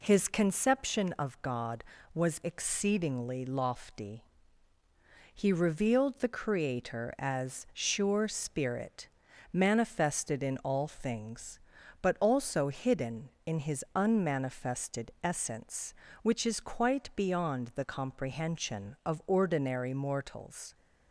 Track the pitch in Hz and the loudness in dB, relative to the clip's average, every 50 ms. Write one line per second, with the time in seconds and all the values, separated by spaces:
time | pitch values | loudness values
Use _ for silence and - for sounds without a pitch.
0 | - - 202 190 - - - - 214 196 185 - - 262 269 269 - - - 220 | 6 6 6 6 6 2 2 4 4 4 4 4 4 4 4 4 2 -2 0 0
1 | 196 180 - - 143 131 - - - 135 123 117 117 113 117 113 - - - - | 0 0 0 -2 -4 -4 -4 -6 -4 -4 -2 -2 -2 -4 -6 -8 -10 -18 -20 -20
2 | - - - 160 170 170 151 - - 170 - - - - - - - 202 208 208 | -20 -8 -2 2 2 2 0 0 -6 -6 -6 -4 -4 -2 -2 0 2 2 2 2
3 | 170 151 131 123 120 123 127 127 127 127 131 135 131 123 123 - - - - - | 2 0 -2 -2 -4 -4 -4 -4 -4 -2 0 2 2 0 0 -2 -10 -16 -12 -10
4 | 107 101 107 113 - _ _ - _ _ _ _ _ _ _ _ _ _ _ _ | -10 -10 -10 -12 -16 _ _ -20 _ _ _ _ _ _ _ _ _ _ _ _
5 | _ _ - - - - _ - - 202 190 165 175 170 156 151 208 220 240 254 | _ _ -20 -20 -20 -20 _ 0 2 4 4 6 4 2 4 2 4 6 6 6
6 | 277 285 254 - - 233 - - - 220 208 180 156 139 127 123 - - - 117 | 4 2 0 0 -2 -2 -2 -4 -2 0 0 2 2 0 0 -2 -4 -6 -6 -6
7 | 117 120 - - 139 135 135 131 131 131 - - - - - - - - - - | -6 -6 -6 -4 -2 -2 0 0 -2 -4 -6 -10 -14 -14 -10 -4 -2 -2 0 2
8 | 202 202 202 208 220 208 - - - - _ 165 143 123 120 120 - - _ - | 2 2 2 2 0 0 -2 -6 -6 -4 _ -2 0 0 -2 -4 -8 -10 _ -18
9 | - _ _ _ _ _ - - - - - 175 190 196 214 226 226 - - - | -20 _ _ _ _ _ -20 -20 -14 -2 2 4 4 6 6 4 2 2 2 2
10 | 160 147 - - - - 151 131 139 135 131 131 - 135 135 135 147 156 - - | 2 2 2 -2 -2 -2 -2 0 0 -2 -2 -2 -2 0 0 0 0 -2 -6 -6
11 | - 135 120 110 107 110 117 - - - - - - - - - - - - - | -4 -4 -4 -4 -6 -10 -12 -12 -12 -14 -16 -18 -20 -20 -20 -20 -20 -20 -14 0
12 | - 185 175 - 196 214 247 277 - - - 165 139 143 139 - - 247 247 160 | 2 2 2 4 4 4 4 4 2 0 0 2 0 0 -2 0 2 2 2 2
13 | 131 117 117 110 131 131 _ _ _ - 160 160 135 156 147 131 - _ _ 190 | 2 -4 -4 -8 -12 -14 _ _ _ -2 -2 -2 0 -2 -4 -4 -4 _ _ 2
14 | 196 220 226 214 185 151 139 135 131 127 - - - 127 123 - - - - 120 | 4 6 4 4 4 2 0 0 -2 -4 -6 -4 -4 -4 -4 -4 -6 -6 -6 -8
15 | 113 - - _ - 175 175 - - - 113 110 - - - - - - - - | -8 -8 -10 _ -2 -2 -2 -2 -4 -4 -6 -8 -10 -10 -10 -8 -8 -10 -12 -18
16 | - - - - - 214 226 - - 233 214 - - - - - 233 247 269 277 | -20 -20 -20 -2 0 0 0 2 0 -2 -2 -4 -6 -8 -2 0 2 2 2 0
17 | - - - - 196 185 180 175 175 160 135 127 123 - - - 135 - - - | -4 -6 -4 -2 0 0 0 0 0 0 -2 -2 -4 -6 -4 -6 -6 -4 -4 -4
18 | 135 135 - - 139 135 131 151 160 160 170 - - - 117 101 98 101 139 _ | -6 -6 -4 -6 -6 -6 -4 -4 -2 -2 -2 -4 -4 -6 -6 -6 -8 -10 -14 _
19 | _ 165 160 151 - - 190 185 190 175 170 156 139 131 127 127 123 127 131 139 | _ -4 -4 -4 0 2 4 4 4 4 2 2 2 0 0 -2 -2 -2 -2 -2
20 | 139 139 139 139 - - - - - - - - - - - _ _ _ _ _ | -2 -2 -2 -4 -4 -8 -12 -12 -14 -12 -14 -14 -14 -16 -18 _ _ _ _ _
21 | _ _ | _ _